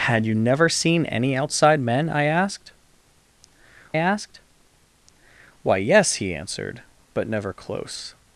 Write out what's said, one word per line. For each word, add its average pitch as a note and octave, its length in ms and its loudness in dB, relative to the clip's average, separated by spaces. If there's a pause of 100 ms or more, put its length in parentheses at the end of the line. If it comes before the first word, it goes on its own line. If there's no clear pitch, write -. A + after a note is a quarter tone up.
"Had A2+ 200 2
you A2 80 0
never B2 340 2
seen E3 380 2
any B2+ 320 -2
Outside D3+ 420 4
Men?" C3 300 0
I D3 140 0
asked E3+ 480 -2 (1200)
asked. F3+ 460 -2 (1200)
"Why, G#2 140 2
yes," D3+ 380 2
he F#2+ 200 -4
answered, A#1+ 460 -10 (340)
"but G#2+ 140 -2
never G2+ 240 -4
close. - 600 -12 (220)